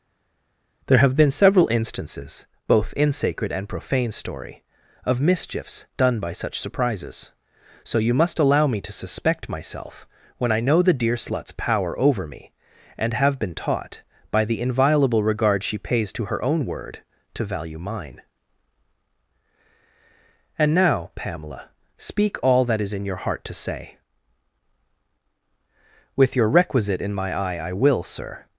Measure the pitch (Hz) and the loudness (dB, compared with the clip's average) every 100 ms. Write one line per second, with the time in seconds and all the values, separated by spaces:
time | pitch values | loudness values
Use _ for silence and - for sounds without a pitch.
0 | _ _ _ _ _ _ _ _ - 131 | _ _ _ _ _ _ _ _ 4 6
1 | 131 135 147 - 196 196 - 117 110 - | 6 4 2 6 6 6 4 2 -2 -6
2 | 78 - 69 - - _ - 113 104 - | -8 -10 -10 -12 -14 _ 2 2 2 0
3 | 151 139 98 - 98 90 101 87 - 135 | 0 2 -2 -2 -4 -4 -6 -8 -4 -2
4 | 120 - - 69 60 - _ _ _ _ | -2 -6 -8 -8 -10 -16 _ _ _ _
5 | - 123 151 185 - 82 - - - - | -2 0 2 0 -2 -8 -6 -12 -12 0
6 | 127 117 85 87 - - 101 - 123 101 | 0 2 -4 -4 -4 -4 -6 -2 -2 -2
7 | 73 - - _ _ _ _ - - 113 | -8 -10 -12 _ _ _ _ -20 -2 0
8 | 113 123 170 - 139 143 151 110 - - | 2 2 2 2 4 4 2 0 -4 -6
9 | 95 - 165 165 - 80 - - - - | -4 -2 -2 -2 -6 -8 -6 -8 -10 -16
10 | - _ _ _ 123 113 123 165 180 135 | -20 _ _ _ 0 0 4 4 4 2
11 | 113 120 - 92 - - - 110 90 69 | 0 0 -2 -4 -6 -6 -2 0 0 2
12 | 135 113 78 62 - _ _ _ - - | 2 2 -4 -10 -18 _ _ _ -20 -4
13 | 117 117 139 135 98 82 - 120 - - | -4 2 0 0 -4 -4 -4 -4 -4 -16
14 | _ _ _ 107 107 113 127 123 135 151 | _ _ _ 0 0 0 0 2 4 4
15 | 135 113 104 107 107 101 - 104 - 120 | 4 4 2 2 2 2 -2 -8 -2 -2
16 | 104 - 101 110 123 165 104 76 57 - | 0 -4 -4 -2 0 0 -2 -4 -8 -14
17 | _ _ _ - 104 90 82 80 92 110 | _ _ _ -6 -4 -4 -6 -8 -6 -6
18 | 76 62 _ _ _ _ _ _ _ _ | -10 -16 _ _ _ _ _ _ _ _
19 | _ _ _ _ _ _ _ _ _ _ | _ _ _ _ _ _ _ _ _ _
20 | _ _ _ _ _ - 151 165 180 101 | _ _ _ _ _ 0 2 4 4 2
21 | 85 - - 82 78 69 - _ _ _ | -2 -10 -8 -8 -10 -12 -16 _ _ _
22 | - - 208 - 131 127 123 110 98 101 | -6 0 0 2 2 4 2 0 -2 -4
23 | 98 92 - 82 - - - 71 - _ | -4 -4 -4 -4 -6 -6 -4 -6 -10 _
24 | _ _ _ _ _ _ _ _ _ _ | _ _ _ _ _ _ _ _ _ _
25 | _ _ _ _ _ _ _ _ _ _ | _ _ _ _ _ _ _ _ _ _
26 | _ - 131 127 110 156 180 127 101 95 | _ 2 2 4 4 4 4 0 0 -2
27 | 101 101 95 82 95 87 82 92 139 104 | -2 -2 -2 -2 -2 -4 -4 2 2 2
28 | - - 55 - _ | -2 -8 -8 -12 _